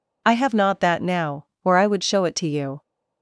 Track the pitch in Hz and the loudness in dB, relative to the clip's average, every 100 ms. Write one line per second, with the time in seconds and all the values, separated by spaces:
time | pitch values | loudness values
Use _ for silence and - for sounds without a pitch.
0 | _ _ 220 233 269 214 196 190 180 170 | _ _ 0 0 0 2 0 2 0 0
1 | 175 180 156 143 _ _ 185 180 208 196 | -2 -2 -4 -6 _ _ 2 4 4 0
2 | - 202 175 - 165 147 139 143 _ _ | 0 0 0 -2 -4 -4 -6 -10 _ _
3 | _ _ | _ _